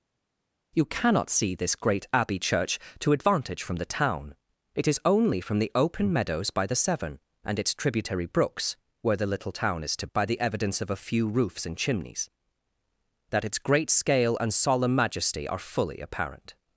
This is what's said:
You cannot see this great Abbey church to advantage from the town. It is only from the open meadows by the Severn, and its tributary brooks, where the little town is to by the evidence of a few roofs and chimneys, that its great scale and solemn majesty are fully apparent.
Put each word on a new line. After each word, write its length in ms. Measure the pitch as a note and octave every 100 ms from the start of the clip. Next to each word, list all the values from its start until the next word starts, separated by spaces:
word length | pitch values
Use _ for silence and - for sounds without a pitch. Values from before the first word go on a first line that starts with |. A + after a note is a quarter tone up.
| _ _ _ _ _ _ _
You 100 | -
cannot 460 | D3 - A#3+ G#3 -
see 240 | - G2+
this 220 | F2+ F2+ -
great 320 | A#2 G2+ -
Abbey 260 | B2+ A2 F#2+
church 400 | - F#2 F2 - - -
to 140 | -
advantage 500 | C#3+ G3+ F#3 - -
from 140 | - F2
the 100 | E2+
town. 480 | - C#3+ D#2+ D2 - _ _ _
It 140 | - D3
is 120 | C#3+
only 360 | E3+ G3+ A3+ G2
from 200 | - G#2
the 100 | A2
open 380 | B2 D#3+ - G3+
meadows 380 | D#3 F#2+ D#2+ F#2+
by 160 | - G2
the 100 | B2+
Severn, 440 | - E3 D#2+ C#2 _ _
and 140 | - G2+
its 180 | G2 -
tributary 500 | C#3 A2+ - F#2 F2
brooks, 500 | - C#3 - - - _ _
where 140 | A#2 G2+
the 100 | G2+
little 260 | G2 G2+
town 320 | - A2 E2+
is 120 | D2+ -
to 80 | -
by 100 | G#2+
the 160 | G2+ A#2+
evidence 400 | A#2+ G#2 G2+ -
of 100 | G2
a 140 | G2
few 240 | - A#2 A2
roofs 380 | A2 A2+ - F2
and 100 | E2
chimneys, 540 | - A2 B1 - - _ _ _ _ _ _ _ _ _ _
that 140 | G#2+
its 140 | A2 -
great 320 | - C#3+ D#3
scale 460 | - - C3+ A#2 A#2
and 160 | A2+
solemn 400 | - C#3+ B2+ B2
majesty 540 | C3 A#2 - - - D2
are 100 | F#2
fully 400 | - - F2+ -
apparent. 560 | - - D2+ - - - _